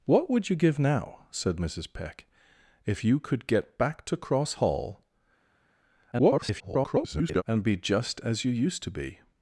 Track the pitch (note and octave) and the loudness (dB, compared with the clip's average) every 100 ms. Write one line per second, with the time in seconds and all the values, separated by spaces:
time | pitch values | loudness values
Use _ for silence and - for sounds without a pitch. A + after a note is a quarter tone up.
0 | - G3+ F4+ B3 - E3+ E3+ D3+ C#3 C#3 | 4 4 4 0 2 2 4 4 2 2
1 | - - - - F#2+ F2 E2 - - - | -2 -14 -16 -4 -2 0 -4 -4 -12 -10
2 | D#2 - - _ _ _ _ _ - G#2 | -12 -12 -20 _ _ _ _ _ -4 0
3 | G#2+ C#3+ - B2 - G#2+ - - B2+ D#3 | 2 2 0 -4 0 0 0 -2 -2 -2
4 | - E3 - C3+ D3 - G#2 C#2+ - F#2+ | -6 -6 -2 -2 -2 0 0 0 -6 -12
5 | _ _ _ _ _ _ _ _ _ _ | _ _ _ _ _ _ _ _ _ _
6 | _ A#2+ C3 C3+ - G#2 F#2 C3+ C#3 - | _ 4 4 4 -2 -6 -2 -2 0 -2
7 | D#4+ - F3 - - A2+ G#2+ G2 - G2+ | -2 -2 0 0 2 0 2 0 2 0
8 | B2 - A#2 A2 B2+ A#2+ D3+ - - F#2 | 0 -6 -4 -2 -2 0 0 -2 -8 -8
9 | C2+ - _ _ | -8 -10 _ _